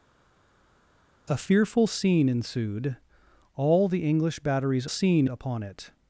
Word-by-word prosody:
A 150 - +1
fearful 215 - +3
scene 175 -7 +2
ensued. 120 +1 -3 0.6
All 165 +8 +3
the 185 -2 -2
English 155 +1 0
batteries 135 -1 -1
scene 170 -3 +2
upon 120 -2 -7
it. 100 -2 -15
145 Hz, 110 wpm, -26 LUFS, 125-180 Hz, 0.6 s, fearful